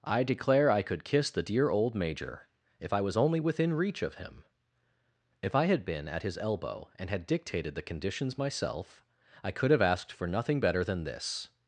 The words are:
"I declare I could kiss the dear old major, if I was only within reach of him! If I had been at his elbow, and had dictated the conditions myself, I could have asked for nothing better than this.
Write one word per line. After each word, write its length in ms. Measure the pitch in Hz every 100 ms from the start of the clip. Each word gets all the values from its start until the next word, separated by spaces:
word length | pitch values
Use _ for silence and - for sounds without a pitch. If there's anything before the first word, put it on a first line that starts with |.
"I 200 | - 113
declare 480 | 131 123 - 135 143
I 100 | 104
could 220 | - 85
kiss 260 | - 143 143
the 140 | -
dear 280 | 85 110 139
old 240 | 98 120
major, 540 | 110 82 76 65 - - _ _ _
if 140 | 82
I 80 | 101
was 160 | 98 110
only 220 | 147 165
within 340 | 160 156 165
reach 280 | 156 196 -
of 140 | 78
him! 300 | - 67 - - _ _ _ _ _ _ _ _ _
If 140 | -
I 100 | 135
had 180 | 170 170
been 240 | 92 76 76
at 160 | 80
his 140 | 101 87
elbow, 520 | 107 101 65 50 -
and 140 | - 92
had 180 | 98 85
dictated 480 | 165 - 90 76
the 60 | 71
conditions 560 | - 82 95 - 131 131
myself, 680 | 139 - - - - - _ _ _ -
I 80 | 98
could 200 | - 131
have 100 | 147
asked 300 | 92 92 -
for 140 | - 87
nothing 340 | 95 117 147
better 240 | 92 87
than 180 | 92 92
this. 460 | 76 62 - - - _